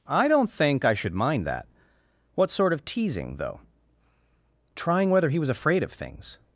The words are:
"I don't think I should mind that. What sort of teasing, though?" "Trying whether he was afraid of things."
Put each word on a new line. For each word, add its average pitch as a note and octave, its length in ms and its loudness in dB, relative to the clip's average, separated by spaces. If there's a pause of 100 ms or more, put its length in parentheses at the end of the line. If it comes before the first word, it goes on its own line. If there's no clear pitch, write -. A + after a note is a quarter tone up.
"I F#3 220 0
don't D4 220 4
think C#3+ 340 2
I A#2+ 100 4
should G2 200 -4
mind A2 340 0
that. B1+ 200 -6 (680)
What F#3 140 2
sort F#3+ 240 2
of D3+ 120 -6
teasing, F#2 520 -4
though?" C#2+ 240 -8 (1120)
"Trying F#3 340 0
whether F#3 200 4
he D3+ 100 0
was D3 100 0
afraid D3+ 340 0
of - 80 -6
things." - 480 -14 (160)